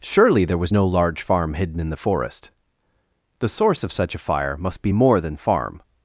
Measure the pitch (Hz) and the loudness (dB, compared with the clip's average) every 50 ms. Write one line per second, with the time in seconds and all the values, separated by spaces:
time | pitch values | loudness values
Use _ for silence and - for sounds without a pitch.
0 | - - - 196 220 254 165 107 90 80 90 85 90 87 101 101 98 92 90 90 | -10 0 2 4 4 6 4 2 2 2 0 -2 0 0 2 2 2 2 2 2
1 | 87 85 80 - - - 95 90 82 78 76 76 98 82 78 85 82 80 76 - | 2 0 -2 -6 -2 0 0 0 0 -2 -4 -4 -6 -4 -4 -6 -6 -6 -6 -4
2 | - 110 98 73 60 - - - - - _ _ _ _ _ _ _ _ _ _ | -4 -2 -2 -2 -4 -6 -8 -14 -16 -18 _ _ _ _ _ _ _ _ _ _
3 | _ _ _ _ _ _ _ _ - 113 - - 214 220 170 - - 92 - - | _ _ _ _ _ _ _ _ -2 -2 0 2 2 2 2 0 -2 -2 0 -2
4 | 92 82 - - - - 82 71 71 69 71 76 87 92 - - - 104 98 107 | -2 -2 -4 -8 -4 -2 -2 0 -2 -4 -4 -4 -6 -6 -6 -4 -2 0 2 4
5 | 127 135 - 92 80 80 78 - - 117 98 76 58 50 50 - _ _ _ _ | 4 4 4 4 2 -2 -8 -4 -2 0 0 0 -2 -6 -10 -14 _ _ _ _